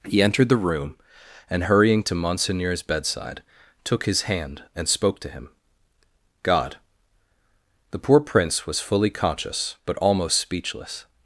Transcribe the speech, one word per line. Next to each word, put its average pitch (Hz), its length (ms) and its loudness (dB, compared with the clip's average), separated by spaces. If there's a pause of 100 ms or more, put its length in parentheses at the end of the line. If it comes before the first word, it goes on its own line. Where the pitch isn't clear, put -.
He 101 160 2
entered 107 280 4
the 127 80 4
room, 82 380 -2 (540)
and 87 160 -2
hurrying 107 380 6
to 95 120 -2
Monseigneur's 90 680 -2
bedside, - 580 -6 (420)
took - 220 -2
his 98 180 0
hand 76 400 -6 (120)
and 78 120 -6
spoke - 320 0
to - 100 -12
him - 200 -14 (920)
God. 85 340 2 (1120)
The 101 80 -6
poor 139 200 6
prince 101 460 2
was - 140 -6
fully 104 300 2
conscious, - 680 -4 (100)
but - 120 -4
almost 95 420 2
speechless. - 680 -8 (200)